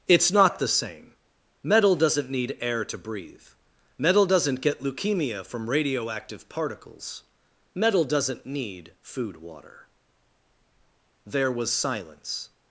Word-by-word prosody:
"It's 175 -1 +7
not 195 -3 +6
the - - 0
same. - - -1 0.5
Metal 205 -3 +6
doesn't 150 -4 +2
need 130 0 -3
air 120 -2 -1
to - - -7
breathe. 110 -4 -11 0.5
Metal 185 +8 +5
doesn't 155 -9 +2
get 145 -3 0
leukemia 135 - -2
from 115 -2 -8
radioactive 130 -6 -2
particles. - - -8 0.5
Metal 195 -3 +3
doesn't 140 -3 -1
need 100 - -8
food 110 -10 -7
water." 80 -2 -18 1.4
There 130 +5 0
was 120 -2 -2
silence. 105 - -3
130 Hz, 120 wpm, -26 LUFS, 115-160 Hz, 1.4 s, It's